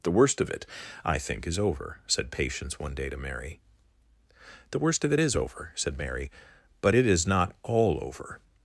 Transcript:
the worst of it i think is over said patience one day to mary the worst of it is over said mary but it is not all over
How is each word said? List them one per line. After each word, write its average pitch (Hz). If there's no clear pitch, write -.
the 87
worst 123
of -
it -
i 73
think 57
is 85
over 92
said -
patience 67
one 71
day 67
to 67
mary 67
the -
worst 156
of 147
it 147
is 156
over -
said 69
mary 65
but 101
it 127
is 87
not 95
all 113
over -